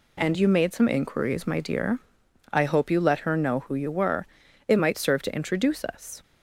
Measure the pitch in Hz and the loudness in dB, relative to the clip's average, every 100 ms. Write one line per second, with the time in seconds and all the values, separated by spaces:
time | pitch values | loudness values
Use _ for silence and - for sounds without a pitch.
0 | _ - 160 170 196 185 175 - 233 135 | _ -2 -2 2 4 4 2 2 2 2
1 | - - - - - 160 156 - - 247 | -2 -4 -2 -2 -2 -4 -2 -2 -2 -4
2 | _ _ _ _ _ 151 147 151 - 170 | _ _ _ _ _ -2 2 2 2 2
3 | 165 143 165 160 143 127 - 139 143 165 | 2 0 0 0 0 -2 -2 -4 -4 -2
4 | 196 80 - _ _ _ - 208 160 - | -2 -2 -6 _ _ _ 0 2 2 0
5 | - 135 - - 156 185 262 302 - - | 0 0 -2 -6 -4 0 0 0 -8 -10
6 | - - _ _ | -18 -18 _ _